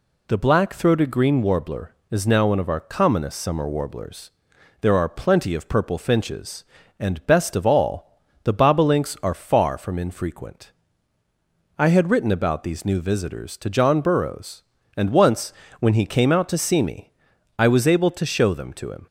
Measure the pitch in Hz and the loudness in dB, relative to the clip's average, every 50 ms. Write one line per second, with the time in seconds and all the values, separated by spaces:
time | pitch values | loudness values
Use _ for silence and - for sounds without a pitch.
0 | _ _ _ _ _ - - 98 120 127 147 175 196 - - - - 170 165 156 | _ _ _ _ _ -4 -4 0 2 2 2 2 2 -2 -6 0 2 2 2 2
1 | 156 131 120 123 127 139 143 135 104 98 95 85 76 - 73 62 85 - _ _ | 0 -2 0 0 0 2 2 2 2 0 0 0 -2 -6 -10 -10 -10 -16 _ _
2 | _ _ 113 104 95 113 113 107 107 104 101 98 90 90 82 80 - _ - - | _ _ -6 -2 0 2 2 4 4 2 0 0 -2 -2 -4 -6 -6 _ -2 0
3 | 196 180 113 87 73 71 - - - 95 82 78 73 73 73 76 71 65 60 60 | 2 2 2 0 -2 -4 -8 -8 -6 -6 -4 -4 -4 -4 -4 -6 -6 -6 -8 -14
4 | 50 - - - - - _ _ _ _ _ _ _ _ _ _ - 107 101 92 | -14 -14 -16 -20 -20 -20 _ _ _ _ _ _ _ _ _ _ 2 2 4 4
5 | 85 82 - - - 180 196 180 - 98 85 76 - _ - 113 92 - 87 82 | 2 0 -4 -4 0 2 2 2 2 -2 -4 -6 -4 _ -2 -2 0 -2 -6 -6
6 | - - 120 113 101 - 85 - - - - - _ _ _ - _ _ _ _ | 0 0 0 0 0 -4 -10 -12 -12 -14 -18 -18 _ _ _ -20 _ _ _ _
7 | - 98 90 80 _ - 151 175 170 - - 95 85 110 147 139 78 55 - - | -4 -4 -4 -4 _ 2 2 2 2 -2 -6 -2 0 2 2 2 2 0 -6 -10
8 | _ _ _ _ _ _ _ _ _ 120 107 - 131 139 151 160 160 147 147 147 | _ _ _ _ _ _ _ _ _ -4 2 4 4 4 4 4 2 2 2 0
9 | 143 - - - - 95 85 - - - 143 120 92 73 67 - - - 90 87 | 0 -4 -8 -6 -4 -4 -4 -4 -4 0 2 2 2 2 -2 -6 -8 -6 -6 -4
10 | 87 87 87 - 92 85 - - - 53 - _ - _ _ _ _ _ _ _ | -6 -6 -6 -6 -8 -8 -8 -10 -16 -16 -16 _ -20 _ _ _ _ _ _ _
11 | _ _ _ _ _ _ _ _ _ _ _ _ _ _ _ - 151 160 170 185 | _ _ _ _ _ _ _ _ _ _ _ _ _ _ _ 0 2 4 4 4
12 | 170 170 233 247 - 113 95 87 95 85 78 76 - 87 82 78 - 101 98 92 | 4 4 0 0 2 0 0 0 0 -2 -2 -4 -6 -8 -8 -4 -2 -2 -2 -2
13 | 82 95 104 98 87 82 - 57 58 - - - - 107 98 127 127 135 151 156 | 0 -2 -4 -4 -4 -8 -10 -10 -12 -14 -16 -8 -8 -4 0 2 2 2 2 2
14 | 143 175 180 131 82 64 - - - - - - _ _ _ _ _ _ _ - | 0 0 0 0 -2 -4 -8 -12 -16 -18 -20 -20 _ _ _ _ _ _ _ -2
15 | 101 98 117 175 202 143 110 - - - _ - - - - _ - 113 107 113 | -2 2 4 4 4 4 4 0 -6 -14 _ -20 -20 -20 -8 _ 2 2 2 2
16 | 101 - - 123 123 135 160 185 180 - 175 165 - - 185 160 110 76 55 - | 0 0 2 2 2 4 2 0 0 -2 -4 -4 -2 0 0 0 0 -2 -4 -10
17 | - _ _ _ _ _ _ _ _ _ _ - 113 120 123 127 117 156 170 175 | -18 _ _ _ _ _ _ _ _ _ _ 2 2 4 4 4 4 4 2 4
18 | 180 175 170 - 160 - - - 127 101 87 71 67 64 - - 71 62 50 50 | 2 0 0 -2 -6 -6 0 2 2 2 2 -2 -8 -12 -12 -12 -12 -12 -12 -14
19 | 90 _ | -16 _